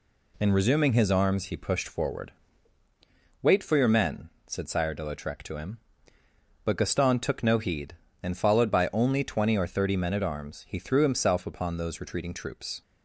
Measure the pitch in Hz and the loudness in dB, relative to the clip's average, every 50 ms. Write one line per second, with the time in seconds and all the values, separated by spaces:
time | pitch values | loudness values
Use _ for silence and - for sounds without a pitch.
0 | _ _ _ _ _ _ _ - 104 104 98 98 95 113 139 156 156 139 110 120 | _ _ _ _ _ _ _ 0 2 4 4 4 4 4 2 2 2 2 4 4
1 | 110 92 95 92 98 95 95 98 - - 90 - - - 95 - - - - - | 4 4 4 2 4 2 0 -2 -2 -6 -10 -8 -2 -2 -2 -2 -4 -8 -4 -4
2 | 78 69 - 50 50 - _ _ _ _ _ _ _ _ _ _ _ _ _ _ | -4 -4 -4 -6 -10 -12 _ _ _ _ _ _ _ _ _ _ _ _ _ _
3 | _ _ _ _ _ _ _ _ - 143 185 202 - - 160 143 131 110 110 113 | _ _ _ _ _ _ _ _ 4 4 4 4 2 2 2 4 4 4 4 4
4 | 98 78 - - - - _ _ _ _ - - 82 - - 85 80 80 78 78 | 2 0 -2 -6 -12 -18 _ _ _ _ -8 -8 -8 -2 -2 0 0 0 -2 -4
5 | 78 76 76 - - - 69 - - - 80 73 78 90 113 110 _ _ _ _ | -6 -6 -6 -6 -6 -8 -8 -8 -10 -10 -8 -8 -8 -8 -10 -12 _ _ _ _
6 | _ - _ _ _ _ _ _ _ _ _ _ _ 110 101 - 107 - - - | _ -20 _ _ _ _ _ _ _ _ _ _ _ -4 0 0 0 0 2 2
7 | 139 131 123 123 - - 131 - - 110 113 110 - 98 82 73 71 73 - - | 4 4 2 2 0 -2 -4 0 2 2 2 2 0 -2 -4 -4 -6 -10 -14 -20
8 | _ _ _ _ - 92 90 - - 104 107 117 120 107 98 92 90 - - 110 | _ _ _ _ -6 -6 -4 0 2 4 4 4 4 4 2 2 2 2 2 0
9 | 120 131 135 139 139 - - 107 107 110 110 101 87 85 - 101 98 95 98 92 | 0 2 0 -2 -4 -2 -2 0 0 2 2 0 0 -2 0 -2 0 0 0 0
10 | 90 87 95 104 98 85 76 73 73 73 76 - - _ - 87 - - 127 139 | 0 -2 -2 -2 -2 -2 -4 -6 -8 -12 -14 -16 -12 _ -10 -10 -4 0 2 2
11 | 151 143 123 - - 101 90 90 - - - - 90 87 85 82 85 85 80 - | 2 2 0 0 2 2 2 2 -2 -8 -8 -6 -6 -4 -4 -4 -4 -6 -6 -8
12 | 92 - - 87 80 87 87 - - - - _ - - - - _ _ _ _ | -12 -8 -6 -6 -6 -6 -10 -8 -10 -10 -10 _ -12 -12 -12 -12 _ _ _ _